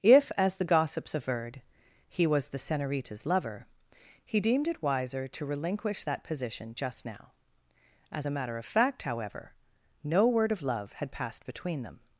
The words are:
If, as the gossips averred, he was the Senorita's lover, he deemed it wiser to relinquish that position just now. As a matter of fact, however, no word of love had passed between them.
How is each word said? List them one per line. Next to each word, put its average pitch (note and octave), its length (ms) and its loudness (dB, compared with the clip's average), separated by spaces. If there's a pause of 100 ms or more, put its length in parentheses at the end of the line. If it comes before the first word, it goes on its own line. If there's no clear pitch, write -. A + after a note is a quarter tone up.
If, B3+ 340 10
as F#3+ 180 2
the F3 100 -2
gossips D#3+ 480 2
averred, A#2+ 480 -4 (460)
he - 180 0
was D3+ 220 2
the - 100 -8
Senorita's C#3 680 -4
lover, C#3+ 420 -2 (580)
he A3 140 0
deemed B3+ 280 2
it E4 140 -4
wiser C3 460 -2
to - 180 -6
relinquish E3+ 580 -2
that C#3+ 200 -2
position A#2 520 -6
just C3 300 -4
now. G#2 260 -12 (800)
As C#3+ 160 -4
a C#3+ 40 0
matter B2+ 280 -4
of A2+ 80 -8
fact, B3+ 380 0
however, A#2 500 -6 (500)
no F3 240 4
word A3+ 240 2
of F3+ 100 -2
love A2+ 320 -2
had C#3 180 -6
passed - 340 -6
between D#3 360 -6
them. D#2+ 180 -12 (200)